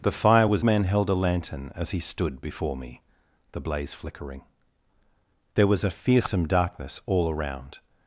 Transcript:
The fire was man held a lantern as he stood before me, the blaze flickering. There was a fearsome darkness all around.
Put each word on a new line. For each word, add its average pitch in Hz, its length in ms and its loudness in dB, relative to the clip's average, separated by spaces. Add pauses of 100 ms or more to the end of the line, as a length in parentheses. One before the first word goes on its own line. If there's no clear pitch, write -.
The 104 100 0
fire 110 360 4
was 101 180 2
man 107 200 4
held 98 260 0
a 95 40 2
lantern 87 600 -2
as 82 160 -6
he 90 100 -4
stood 71 400 -4
before 73 360 -6
me, 64 260 -14 (500)
the 80 80 -8
blaze 73 320 -6
flickering. 69 500 -12 (1120)
There 104 120 6
was 101 180 2
a 92 60 2
fearsome 107 560 2
darkness 87 580 0
all 90 240 0
around. 69 520 -6 (260)